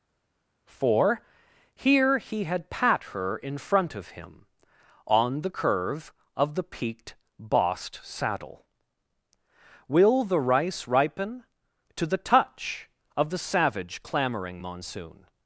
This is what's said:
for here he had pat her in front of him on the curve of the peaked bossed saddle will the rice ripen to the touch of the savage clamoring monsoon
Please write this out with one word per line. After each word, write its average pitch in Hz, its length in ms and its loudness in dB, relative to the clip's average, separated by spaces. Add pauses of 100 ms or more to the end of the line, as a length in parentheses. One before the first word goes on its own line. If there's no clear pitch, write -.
(640)
for 139 560 2 (540)
here 269 420 4
he 214 280 -6
had 175 240 -4
pat 233 340 0 (100)
her 95 240 -4
in 139 200 -8
front 185 360 0
of 98 160 -12
him 82 360 -18 (600)
on 123 360 2
the 185 80 -4
curve 117 640 -2 (240)
of 151 180 0
the - 80 -2
peaked - 520 -8 (220)
bossed 104 640 -2
saddle - 600 -8 (1300)
will 214 340 6
the 185 160 0
rice 135 480 0
ripen 190 560 0 (500)
to 175 120 -2
the 175 100 0
touch - 760 0 (280)
of 151 120 2
the 180 80 -6
savage 113 640 -2
clamoring 98 600 -4
monsoon 90 640 -12 (200)